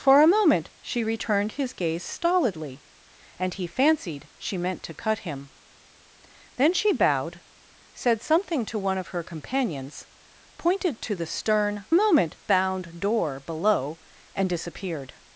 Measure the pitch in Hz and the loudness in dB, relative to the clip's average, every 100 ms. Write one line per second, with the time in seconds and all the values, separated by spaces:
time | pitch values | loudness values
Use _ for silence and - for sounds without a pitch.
0 | - 277 311 415 392 180 - - - 240 | 6 8 8 6 6 4 -2 -16 -6 -2
1 | 220 226 - 202 208 - 262 - 170 165 | -2 -2 0 0 0 -4 -6 -2 -2 -2
2 | - - 339 359 262 160 151 131 _ - | -6 -2 2 2 2 -2 -8 -10 _ -20
3 | _ - - - 185 185 175 - 285 311 | _ -20 -20 -4 -4 -2 -6 2 2 2
4 | 185 143 - _ - 185 175 185 - 156 | -2 -8 -12 _ -6 -2 -2 -4 -10 -6
5 | 220 214 180 139 139 - - - - - | -2 -2 -4 -8 -10 -20 -20 -20 -20 -20
6 | - - - - - - 294 359 415 277 | -20 -20 -20 -20 -18 0 2 2 0 4
7 | 175 139 147 175 - - - - - - | 2 2 -4 -10 -20 -20 -20 -20 -20 -4
8 | 254 226 - 320 - 302 220 214 190 190 | 0 0 2 0 2 -4 -2 -2 -2 -2
9 | 180 175 165 160 - 269 240 143 131 - | -4 -6 -6 -10 -4 -2 0 -2 -8 -12
10 | - - - - - - 330 381 349 226 | -20 -20 -20 -20 -20 -2 0 0 -2 -4
11 | - 185 165 - - 214 208 208 196 339 | -6 -4 -4 -4 0 0 0 -4 0 2
12 | 427 294 165 - - 190 190 190 175 165 | 4 4 2 -4 0 0 2 -4 -6 -4
13 | 202 226 160 135 - 160 196 175 139 160 | -2 0 -2 -4 -8 -2 2 2 -2 -8
14 | - - - - 190 175 - - 185 156 | -18 -20 -10 -2 -2 -2 -4 -6 -6 -6
15 | 135 - - | -8 -16 -20